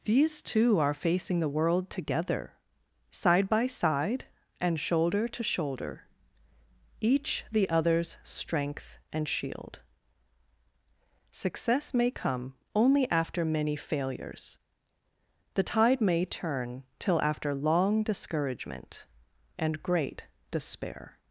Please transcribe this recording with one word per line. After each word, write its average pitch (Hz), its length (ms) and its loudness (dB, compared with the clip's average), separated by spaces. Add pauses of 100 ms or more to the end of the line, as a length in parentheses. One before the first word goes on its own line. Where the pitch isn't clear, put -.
These 277 360 2
two 220 380 4
are 147 160 2
facing 175 460 0
the 147 140 0
world 170 360 2
together, 147 600 -2 (580)
side 190 360 4
by 220 200 2
side 175 580 0 (340)
and 170 200 0
shoulder 170 480 2
to 240 160 -8
shoulder, 139 640 -4 (920)
each - 520 0
the 214 180 2
other's 165 540 2
strength - 760 -4 (160)
and 151 140 0
shield. - 540 -6 (1500)
Success - 600 -2
may 240 160 2
come 131 460 -4 (200)
only 262 360 4
after 165 340 0
many 151 320 0
failures; - 840 -6 (960)
the 190 100 2
tide 233 380 2
may 180 280 2
turn 131 560 -6 (160)
till 175 240 2
after 151 320 -2
long 180 480 2
discouragement 135 1040 -4 (500)
and 156 240 -2
great - 460 -2 (240)
despair. - 680 -6 (140)